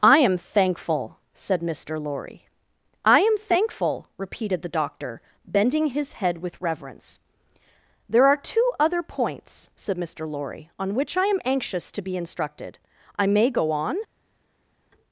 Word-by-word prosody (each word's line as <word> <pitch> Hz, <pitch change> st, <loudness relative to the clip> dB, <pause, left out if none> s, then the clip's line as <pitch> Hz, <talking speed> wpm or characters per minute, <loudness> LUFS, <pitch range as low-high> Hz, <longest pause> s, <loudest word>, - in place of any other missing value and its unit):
I 225 Hz, +6 st, +11 dB
am 245 Hz, -12 st, +5 dB
thankful!" 175 Hz, -5 st, 0 dB
said 185 Hz, -4 st, +1 dB
Mister 155 Hz, -2 st, -2 dB
Lorry. 145 Hz, -2 st, -7 dB, 0.6 s
"I -, -, +9 dB
am 435 Hz, +1 st, +4 dB
thankful!" 415 Hz, +1 st, 0 dB
repeated 195 Hz, -2 st, -4 dB
the 175 Hz, -1 st, -7 dB
Doctor, 145 Hz, -6 st, -3 dB, 0.2 s
bending 250 Hz, +10 st, +2 dB
his 290 Hz, +1 st, -2 dB
head 175 Hz, -4 st, -1 dB
with 175 Hz, 0 st, -7 dB
reverence. 165 Hz, -3 st, -4 dB, 0.9 s
"There 245 Hz, +4 st, +7 dB
are 280 Hz, +1 st, +7 dB
two 455 Hz, -, +1 dB
other 345 Hz, +3 st, +3 dB
points," -, -, -4 dB
said 195 Hz, -4 st, -1 dB
Mister 165 Hz, -2 st, -5 dB
Lorry, 150 Hz, +1 st, -7 dB
"on 195 Hz, +1 st, -2 dB
which 280 Hz, +7 st, -1 dB
I 375 Hz, +1 st, +4 dB
am 405 Hz, -2 st, +2 dB
anxious 255 Hz, -9 st, 0 dB
to 205 Hz, -, -4 dB
be 185 Hz, -1 st, -4 dB
instructed. 165 Hz, -4 st, -5 dB, 0.4 s
I 200 Hz, -, +4 dB
may 210 Hz, +6 st, +4 dB
go 160 Hz, -10 st, +1 dB
on?" 155 Hz, -, -1 dB
195 Hz, 145 wpm, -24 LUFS, 165-275 Hz, 0.9 s, I